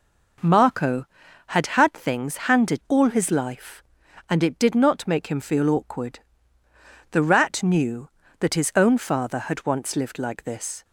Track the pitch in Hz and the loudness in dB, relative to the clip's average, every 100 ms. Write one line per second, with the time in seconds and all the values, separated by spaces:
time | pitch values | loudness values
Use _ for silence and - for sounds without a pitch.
0 | _ _ _ _ 170 190 247 - 139 127 | _ _ _ _ 2 4 4 2 -4 -4
1 | 135 _ - - - - - - 302 - | -8 _ -20 -20 -4 -2 0 2 2 2
2 | - 123 131 - - 254 226 143 _ 269 | -4 -4 -4 -6 0 2 2 -2 _ 2
3 | 269 226 185 160 127 123 - - _ _ | 2 2 0 -2 -2 -10 -18 -20 _ _
4 | _ - _ 170 160 - 233 233 240 - | _ -20 _ 0 0 2 0 4 2 0
5 | - 160 - 143 - 143 147 151 - - | -2 -4 -2 -6 -2 0 2 0 -4 -10
6 | 120 - _ _ _ _ _ _ - - | -10 -12 _ _ _ _ _ _ -20 -20
7 | _ 170 151 202 - - 185 180 123 120 | _ -2 2 2 2 -2 0 2 0 -4
8 | 139 _ _ _ - 170 147 190 208 247 | -12 _ _ _ -2 -2 0 2 4 2
9 | - 135 123 127 - 156 - 135 - 151 | 0 -4 -2 -8 -6 -6 -4 -4 -4 -6
10 | 127 - 123 113 - 113 - - _ | -6 -6 -8 -8 -10 -10 -12 -14 _